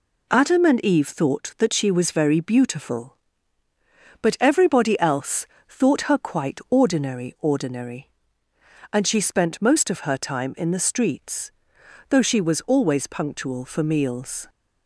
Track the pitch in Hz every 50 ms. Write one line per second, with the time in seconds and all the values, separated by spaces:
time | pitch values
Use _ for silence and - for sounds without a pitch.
0 | _ _ _ _ _ _ - 233 277 - 359 349 349 320 262 226 - 208 180 156
1 | 143 - - - 170 135 143 - - - - _ 220 220 - - - 202 185 175
2 | 175 - - 160 151 147 151 165 160 - 220 254 262 - - 147 - - 123 117
3 | 117 127 _ _ _ _ _ _ _ _ _ _ _ _ _ _ _ _ _ _
4 | - - - _ - 220 208 - - 269 294 - 370 320 - 247 220 226 214 -
5 | 170 160 139 143 - - - - - _ _ _ _ _ - - 262 262 285 -
6 | - - 294 269 - - - 165 139 139 - - - _ 247 262 262 170 180 156
7 | 143 135 127 123 123 127 - _ - 151 143 139 - 127 123 123 123 120 120 127
8 | - _ _ _ _ _ _ _ _ _ _ _ _ _ - - - - - 208
9 | 196 - - 214 185 - - 196 175 165 156 - 202 233 302 - - - 185 -
10 | - 160 135 131 - - 143 123 127 135 127 - 151 165 180 185 - - - -
11 | 240 180 123 - _ - - - - - _ _ _ _ _ _ - - - -
12 | - _ 285 269 220 - - 220 170 160 160 - - - 254 277 233 160 143 139
13 | - - - - 160 147 127 - - 139 127 123 131 - - 170 156 156 160 151
14 | 139 127 123 123 135 - - - - _ _ _ _ _ _ _ _